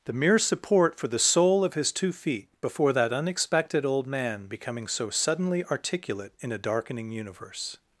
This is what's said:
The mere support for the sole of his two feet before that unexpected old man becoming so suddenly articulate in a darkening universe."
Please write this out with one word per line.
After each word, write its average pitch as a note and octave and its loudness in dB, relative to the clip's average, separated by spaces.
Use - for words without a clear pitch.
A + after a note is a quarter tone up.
The B2 -4
mere D#3+ 4
support - 2
for - -6
the A2+ -2
sole F#3 4
of F#3 -2
his D3 -2
two F#3+ -2
feet C3 -4
before C#3 2
that A#2+ 4
unexpected D#3+ 0
old C3+ 0
man A#2+ -4
becoming A#2 -8
so A2+ -4
suddenly F3 0
articulate B2 -4
in B2+ -6
a A2 -4
darkening A2+ -4
universe." G#2 -10